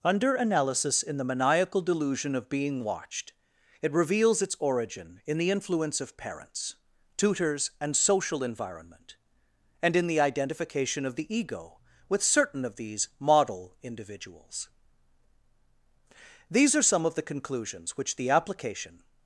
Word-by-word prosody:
Under 205 Hz, +10 st, +3 dB
analysis 145 Hz, -, +2 dB
in 150 Hz, -, -6 dB
the 135 Hz, -, -3 dB
maniacal 155 Hz, +10 st, +2 dB
delusion 145 Hz, -6 st, -1 dB
of 125 Hz, -5 st, -4 dB
being 140 Hz, -2 st, -3 dB
watched -, -, -7 dB, 0.5 s
it 155 Hz, -, -1 dB
reveals 200 Hz, +6 st, +4 dB
its 195 Hz, -, -2 dB
origin 110 Hz, -, -4 dB
in 150 Hz, +2 st, -2 dB
the 170 Hz, +2 st, +1 dB
influence 180 Hz, -6 st, -1 dB
of -, -, -10 dB
parents, -, -, -8 dB, 0.4 s
tutors 175 Hz, -8 st, +1 dB
and 145 Hz, 0 st, -3 dB
social 190 Hz, -7 st, +3 dB
environment 85 Hz, -8 st, -10 dB, 0.6 s
and 170 Hz, +1 st, +2 dB
in 175 Hz, -1 st, +3 dB
the 160 Hz, -2 st, +1 dB
identification 145 Hz, -1 st, -1 dB
of 130 Hz, -2 st, -5 dB
the 160 Hz, -, -7 dB
ego 230 Hz, -1 st, -6 dB, 0.3 s
with 200 Hz, +1 st, 0 dB
certain 180 Hz, -, +4 dB
of 105 Hz, -5 st, -9 dB
these 105 Hz, -2 st, -3 dB
model 140 Hz, -12 st, +3 dB
individuals. 110 Hz, -5 st, -11 dB, 1.8 s
These 275 Hz, +6 st, +6 dB
are 300 Hz, -, +3 dB
some 185 Hz, -8 st, +6 dB
of 165 Hz, -, 0 dB
the 155 Hz, -, -3 dB
conclusions 125 Hz, -, -7 dB
which -, -, -2 dB
the -, -, -4 dB
application 85 Hz, +1 st, -1 dB
150 Hz, 135 wpm, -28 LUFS, 130-180 Hz, 1.8 s, These